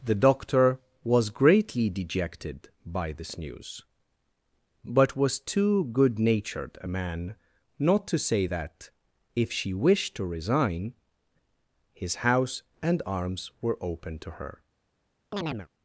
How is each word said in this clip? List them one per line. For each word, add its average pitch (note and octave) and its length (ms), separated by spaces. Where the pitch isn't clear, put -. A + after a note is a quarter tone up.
The A2+ 120
Doctor C3 640
was A#2 260
greatly C#3 580
dejected F2 800
by E2+ 280
this - 260
news; - 460
but C3 320
was C3+ 240
too G3+ 540
good B2+ 240
natured G#2+ 640
a F#2 60
man F2+ 500
not F#3+ 300
to D#3+ 100
say G#2 280
that, E2+ 480
if A#2 160
she G2 200
wished D3+ 420
to G2+ 100
resign, F#2 720
his F2+ 220
house B2+ 360
and E3+ 240
arms F#2 540
were A#2 180
open E2+ 400
to - 120
her. - 320